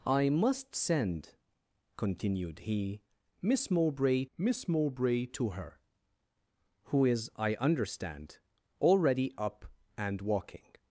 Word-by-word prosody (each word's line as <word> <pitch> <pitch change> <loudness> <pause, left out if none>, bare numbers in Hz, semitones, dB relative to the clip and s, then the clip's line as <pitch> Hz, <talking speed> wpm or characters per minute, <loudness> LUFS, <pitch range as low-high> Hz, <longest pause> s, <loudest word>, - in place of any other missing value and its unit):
'I 140 +1 +4
must 260 - +1
send,' 105 - 0 0.6
continued 95 -4 -3
he, 105 -1 -3 0.4
'Miss 245 +7 +2
Mowbray 135 -7 +2
miss 240 +6 0
Mowbray 130 -7 +1
to 125 -2 -3
her; 90 -5 -10 1.0
who 140 +1 +3
is, 120 -2 +2
I 110 -1 0
understand, 90 - -2 0.4
already 135 -9 +4
up 105 0 -5 0.3
and 100 -2 -3
walking.' 100 -2 -4
125 Hz, 105 wpm, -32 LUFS, 100-155 Hz, 1.0 s, I